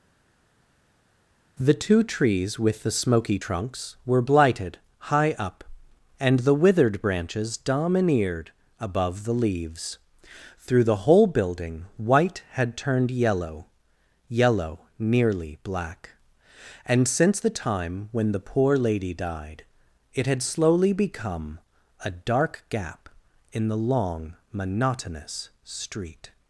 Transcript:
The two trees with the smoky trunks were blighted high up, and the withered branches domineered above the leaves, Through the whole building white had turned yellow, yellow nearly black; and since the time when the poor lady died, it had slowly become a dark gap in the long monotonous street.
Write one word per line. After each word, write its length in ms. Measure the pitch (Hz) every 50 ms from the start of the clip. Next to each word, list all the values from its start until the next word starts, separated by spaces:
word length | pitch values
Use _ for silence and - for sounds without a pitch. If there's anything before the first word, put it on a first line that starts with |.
| _ _ _ _ _ _ _ _ _ _ _ _ _ _ _ _ _ _ _ _ _ _ _ _ _ _ _ _ _ _ _ -
The 140 | 127 139 151
two 300 | 151 - - 214 226 220
trees 560 | 226 - - 151 113 101 92 92 101 - -
with 240 | 110 110 107 - -
the 80 | 113
smoky 480 | - - - 127 120 113 113 - 104
trunks 580 | 95 - - 95 85 107 127 - - - - - - _
were 160 | 123 123 127
blighted 560 | 123 123 139 147 147 131 113 - 98 87 - - _ _ _
high 380 | _ - - 147 147 151 156 151 -
up, 240 | 107 90 - _ - - - - - - - _ _ _ _ _
and 200 | 135 127 131 127
the 140 | 120 139 143
withered 480 | 147 165 196 190 175 135 113 98 95
branches 580 | - 104 92 87 85 85 - 107 107 113 117
domineered 920 | - _ - 131 143 160 175 180 185 185 175 147 117 101 92 85 82 78 - _ _ _ _ _ _
above 440 | 113 101 90 98 92 90 90 101 104
the 100 | 113 120
leaves, 640 | 120 120 107 92 85 82 80 80 80 - - - _ _ _ _ _ - - - - - - - _
Through 240 | - - 127 123 117
the 200 | 110 110 98 92
whole 220 | 139 165 202 226
building 580 | 190 160 - 98 90 90 85 85 82 80 80 85 - _
white 440 | - 110 110 131 143 170 190 - - - _ -
had 220 | - 123 117 117
turned 360 | - - 139 131 127 127 123
yellow, 560 | 127 123 117 113 101 90 87 78 78 76 80 _ _ _ _ _ _ _ _ _ _ _ _
yellow 520 | _ 120 113 120 123 117 95 82 80 80 - _ _ _
nearly 600 | - 113 110 117 123 120 113 101 90 82 76 76 _ _
black; 520 | 101 95 90 87 80 87 _ - - _ _ _ _ _ _ _ _ _ - - - - - _
and 200 | - 123 123 127
since 320 | - - - 165 196 202
the 140 | - - 220
time 560 | 214 - - 131 104 92 85 85 90 98 101 107 120
when 180 | 117 110 107
the 80 | 98 95
poor 380 | - - - 139 131 135 143
lady 360 | 135 123 113 107 101 95 90 87
died, 520 | 80 92 85 82 78 76 76 78 - - _ _ _ _ _ _ _ _ _ _
it 120 | 139 123
had 160 | 135 139 127 -
slowly 500 | - - 165 160 160 170 175 185 202 202
become 680 | 185 208 - - - 110 104 87 82 78 76 78 82 _ _ _ _ _ _ _ _ -
a 60 | 104
dark 520 | 87 87 _ - 117 131 156 156 - - _ _
gap 400 | 117 113 90 80 - _ _ - _ - _ _ _ _ _ _
in 160 | - 113 110
the 120 | 110 110 107
long 580 | 110 120 131 127 101 90 82 80 80 78 82 _ _ _ -
monotonous 960 | 98 95 92 95 107 131 135 120 127 - 98 82 76 76 - - - - - _ _ _
street. 680 | - - - - - - 113 92 80 76 _ - - _ _ _